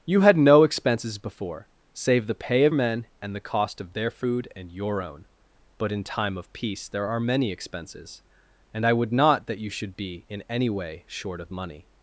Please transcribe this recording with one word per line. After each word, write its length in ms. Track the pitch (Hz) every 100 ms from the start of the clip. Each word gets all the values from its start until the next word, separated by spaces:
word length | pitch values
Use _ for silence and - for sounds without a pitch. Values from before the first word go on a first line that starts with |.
You 180 | - 196
had 140 | 202
no 280 | 175 143 147
expenses 560 | 156 - 127 117 113 104
before, 480 | 107 - 92 78 - _ _
save 320 | - - 123
the 80 | 107
pay 300 | 110 - 127
of 100 | 151
men, 340 | 151 120 113 117 _
and 120 | 104
the 60 | 101
cost 400 | - 107 104 -
of 140 | 90
their 160 | 107 113
food 360 | - 123 123 123
and 140 | - 87
your 320 | 90 104 101
own; 240 | 90 73 - _ _ _ _ _
but 120 | 107
in 120 | 104
time 340 | 95 - 104 92
of 160 | -
peace 340 | - 113 95 -
there 200 | 101 101
are 120 | 117
many 320 | 117 131 120
expenses, 720 | 90 - 87 - 80 82 - _ _ _ _ _
and 140 | 110
I 80 | 117
would 180 | 117 113
not 360 | 123 151 135 -
that 100 | 104
you 140 | 107
should 260 | - 104 92
be, 300 | 95 87 _
in 140 | 101 -
any 220 | 120 123
way, 360 | 101 85 80 _
short 340 | - 101 87
of 80 | 82
money. 400 | 92 90 76 - _